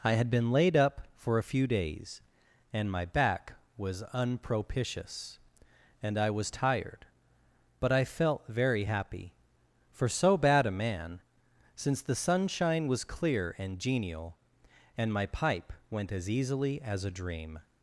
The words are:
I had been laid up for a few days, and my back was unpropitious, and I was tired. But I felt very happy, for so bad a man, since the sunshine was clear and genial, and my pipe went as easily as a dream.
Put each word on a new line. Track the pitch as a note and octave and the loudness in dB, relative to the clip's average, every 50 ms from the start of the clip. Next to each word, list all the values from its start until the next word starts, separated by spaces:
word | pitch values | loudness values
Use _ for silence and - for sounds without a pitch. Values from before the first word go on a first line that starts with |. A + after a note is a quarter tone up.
| - | 4
I | A#2 A2+ | 4 4
had | A2+ A#2+ A#2+ | 4 2 4
been | A#2+ A#2+ A#2 A#2 | 2 2 4 4
laid | A#2+ C#3 E3+ F#3 D#3+ | 4 4 4 6 6
up | D3+ C#3 C#3 - - - - _ | 6 4 4 2 -4 -18 -18 _
for | - - A#2+ A2+ | -8 -2 0 0
a | A2+ G#2+ | 0 0
few | - - C3 C3+ | 0 0 0 2
days, | B2 A#2+ G2+ E2+ D#2 D#2+ E2+ - - - - - _ _ _ _ _ _ _ _ _ - | 2 2 0 0 -2 -4 -8 -12 -14 -16 -18 -20 _ _ _ _ _ _ _ _ _ -4
and | G#2+ G#2+ G2+ | -2 -2 0
my | F#2 F2+ F2 | -2 -2 -4
back | F2 - D3 C3+ A2 F#2 - - - - - _ _ _ | -2 2 2 2 2 2 -2 -6 -16 -20 -20 _ _ _
was | - G2+ F#2+ F#2 F#2+ A2 - - | -6 -6 -6 -4 -6 -10 -8 -4
unpropitious, | B2 B2 B2 B2 A#2+ - - A#2+ G#2+ G#2 - - C3 A2+ - - - - - - - - - - _ _ _ _ _ - _ _ _ _ _ _ _ | -2 -2 -2 -2 -4 -4 -2 -2 -2 -2 -2 -4 -4 -4 -4 -6 -10 -10 -10 -12 -12 -12 -14 -16 _ _ _ _ _ -20 _ _ _ _ _ _ _
and | - G#2+ G#2 | -6 -2 0
I | G#2+ G#2+ G#2+ | 2 2 2
was | G#2 G#2+ G#2 - | 2 0 -2 -4
tired. | - - B2+ C3 C3 G#2 - - - - - _ _ _ _ _ _ _ _ _ _ _ _ _ _ _ | -4 0 0 2 2 0 -2 -8 -14 -18 -20 _ _ _ _ _ _ _ _ _ _ _ _ _ _ _
But | - B2 | 0 2
I | C3 C3 C3 | 4 2 2
felt | - - - E3 D#3 C#3+ - - | 0 0 2 2 2 2 0 -6
very | - G#2+ A2+ B2+ C3+ A#2+ G#2 | -6 -2 0 2 2 2 2
happy, | G2+ G#2 A2 G2+ G2 - - F2+ F#2 F#2 _ _ _ _ _ _ _ _ _ _ _ _ | 0 0 0 -2 -2 -4 -8 -10 -10 -14 _ _ _ _ _ _ _ _ _ _ _ _
for | _ - C3+ | _ 0 0
so | A#2 - - - F#3 G3 | 0 2 4 4 4 6
bad | E3+ C#3+ C#3+ C#3+ C#3+ B2+ | 6 6 6 6 6 4
a | A2 | 4
man, | F#2 F#2+ G#2+ A#2 G#2 E2+ D#2+ E2+ F2 F2+ _ _ _ _ _ _ _ _ _ _ _ | 0 0 -2 -2 -2 -4 -6 -8 -10 -12 _ _ _ _ _ _ _ _ _ _ _
since | - - C#3+ C#3 - | -4 -2 -2 -2 0
the | - - D3+ | 0 -4 -2
sunshine | - - - F3 F#3 F#3+ F#3 - - F3 E3 D#3+ D#3+ D#3 | 0 2 2 2 2 2 0 0 0 0 2 2 2 2
was | C#3 C3 A#2 | 0 0 -2
clear | - - - - E3+ E3 C3+ G#2 F2+ E2+ - - | -2 -8 -6 -2 0 0 0 0 -2 -2 -4 -6
and | F#2+ F#2+ F#2+ F2+ | -8 -6 -6 -4
genial, | - B2+ C3 B2 G#2 F2+ E2 D#2 E2 E2 - _ _ _ _ _ - - - - - _ _ | -2 0 0 0 -2 -4 -6 -8 -10 -12 -14 _ _ _ _ _ -20 -20 -20 -20 -20 _ _
and | - A2+ A2+ | -2 -2 0
my | G#2+ G2+ G2+ | 2 0 0
pipe | - - - D#3+ D#3 A2+ F2 - - - - _ _ | -2 -2 -2 0 0 0 -2 -6 -12 -18 -20 _ _
went | A2 G#2+ G2+ F2 | -6 -6 -4 -4
as | G2+ F#2 F2 G2+ | -4 -4 -2 -2
easily | A2 C3 C3+ B2 C#3 C3+ C#3 C#3 C#3 D3 | -2 -2 0 -2 -2 -2 -2 -4 -4 -6
as | C#3 A2 G2+ F#2+ | -6 -6 -4 -4
a | F#2+ G2+ | -4 -4
dream. | F2+ F#2+ F2+ F2+ E2+ D#2+ D#2+ D#2+ D#2 D2+ - _ _ _ | -6 -6 -6 -6 -6 -8 -8 -10 -12 -14 -16 _ _ _